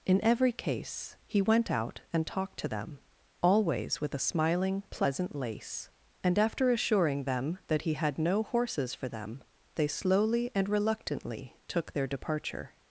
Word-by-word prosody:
In 190 +2 +4
every 240 +3 +5
case 240 - -5
he 205 - +2
went 225 +3 +4
out 115 +1 -2
and 165 -1 +1
talked 190 +3 -4
to - - -2
them, 110 +7 -6 0.4
always 185 -3 +3
with 150 -1 -2
a - - -3
smiling, 180 +6 +1
pleasant 145 +5 -1
lace, 120 -6 -5 0.3
and 180 0 +3
after 225 +4 +4
assuring 175 - +3
them 135 +7 -2
that 155 -2 +1
he 160 - +1
had 150 -2 -1
no 180 +7 +2
horses 220 - -1
for 130 - -5
them 115 +3 -8 0.3
they 155 -2 +2
slowly 215 +10 +2
and 195 -1 +1
reluctantly 210 +2 -2
took 170 -2 -2
their 140 -2 0
departure. 150 +3 -4
175 Hz, 160 wpm, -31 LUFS, 140-210 Hz, 0.4 s, every